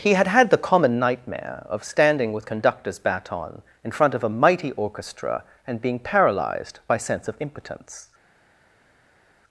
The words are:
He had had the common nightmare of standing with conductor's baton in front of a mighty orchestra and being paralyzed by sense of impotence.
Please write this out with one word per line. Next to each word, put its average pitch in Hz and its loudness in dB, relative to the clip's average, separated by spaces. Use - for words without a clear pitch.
He 208 4
had 190 4
had 214 4
the 147 6
common 143 2
nightmare 123 -4
of - -6
standing 147 2
with 107 -8
conductor's 110 -2
baton 92 -6
in 113 -8
front 139 2
of 117 -2
a 113 -2
mighty 147 2
orchestra 101 -6
and 117 -6
being 123 -4
paralyzed 98 -2
by 113 0
sense - -6
of - -8
impotence. - -14